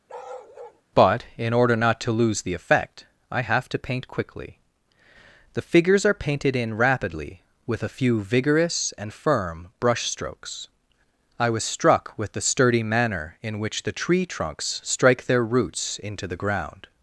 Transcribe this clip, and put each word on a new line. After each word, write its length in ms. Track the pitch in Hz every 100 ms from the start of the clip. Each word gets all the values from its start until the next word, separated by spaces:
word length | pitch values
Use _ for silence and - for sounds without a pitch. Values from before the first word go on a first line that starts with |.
| _ - - - - - - _ _
But, 300 | - 98 117 - -
in 160 | 117
order 220 | 120 123 113
not 240 | 117 110
to 100 | -
lose 300 | 113 117 104
the 120 | 95
effect, 540 | 87 - 143 - - _ _ _
I 100 | 120
have 260 | 120 117 -
to 100 | -
paint 280 | - 127 -
quickly. 500 | - - - 65 - _ _ _ _ _ - - - _
The 80 | -
figures 440 | - 170 170 196 208
are 80 |
painted 400 | 202 151 143 139
in 220 | 127 113 107
rapidly 680 | 123 127 98 82 73 98 _ _ -
with 160 | 110
a 60 | 107
few 340 | - 127 113
vigorous 720 | 95 123 139 151 170 - - -
and 160 | 107
firm 560 | - - 127 90 82 87 _
brush 300 | 120 117 -
strokes. 580 | - 67 - - - - _ _ _ _ _ _ -
I 100 | 120
was 140 | 113
struck 500 | - - 165 120 - -
with 180 | 104
the 80 | 107
sturdy 420 | - - 123 117
manner 540 | 110 113 117 92 80 -
in 160 | 113 104
which 240 | 107 -
the 100 | 107
tree 340 | - - 180 180
trunks 540 | - 80 - - -
strike 420 | - - 131 127 -
their 180 | 127
roots 540 | 113 127 101 - - -
into 300 | 104 101 92
the 80 | 82
ground. 520 | 98 101 78 98 - _